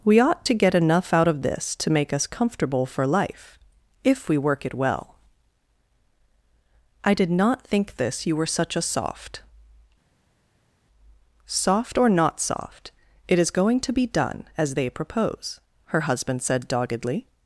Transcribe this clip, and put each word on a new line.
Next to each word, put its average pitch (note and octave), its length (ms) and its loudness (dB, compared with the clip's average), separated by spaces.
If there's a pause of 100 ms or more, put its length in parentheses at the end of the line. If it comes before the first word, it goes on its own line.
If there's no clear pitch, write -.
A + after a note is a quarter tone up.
We G#3+ 160 6
ought C4+ 260 2
to B3+ 80 0
get G3 200 4
enough E3+ 380 4
out E3 160 4
of D3+ 140 0
this - 340 -4
to - 140 -4
make D3 240 2
us C#3+ 120 -2
comfortable C3 600 -2
for C3+ 200 -4
life - 540 -2 (440)
if C4 260 0
we D3+ 80 2
work C#3 280 0
it - 80 -6
well. B2 420 -4 (1900)
I G3+ 100 4
did F#3 160 2
not G3 360 0
think G3+ 300 -2
this - 300 -4
you D#3+ 100 0
were D#3+ 100 -2
such - 300 -2
a E3 60 0
soft!" - 600 -6 (2000)
"Soft - 520 -2
or B3 120 4
not E3 300 2
soft, - 520 -8 (360)
it F3+ 100 4
is E3+ 120 2
going A3 320 2
to - 100 -4
be B3+ 140 0
done - 420 -4 (100)
as C#3+ 160 -2
they C3 160 -2
propose," - 720 -6 (260)
her D#3+ 140 -2
husband C3 420 -2
said B2+ 240 -2
doggedly. B2 600 -4 (180)